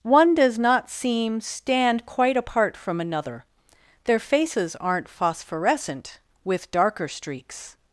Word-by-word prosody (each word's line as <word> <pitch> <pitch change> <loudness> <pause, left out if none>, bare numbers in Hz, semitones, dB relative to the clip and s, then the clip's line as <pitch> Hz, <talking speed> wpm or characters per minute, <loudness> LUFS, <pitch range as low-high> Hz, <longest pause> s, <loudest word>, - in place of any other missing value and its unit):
One 300 +8 +7
does 260 -7 +4
not 245 +1 +3
seem 230 -3 -2
stand 245 0 0
quite 255 0 +1
apart 230 -4 +1
from 175 -3 -5
another. 150 -8 -6 0.6
Their 235 -2 +3
faces 280 - 0
aren't 180 -1 -2
phosphorescent, 165 - -3 0.2
with 185 -2 -4
darker 180 -2 +1
streaks. 130 -1 -11
225 Hz, 120 wpm, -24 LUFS, 170-250 Hz, 0.6 s, One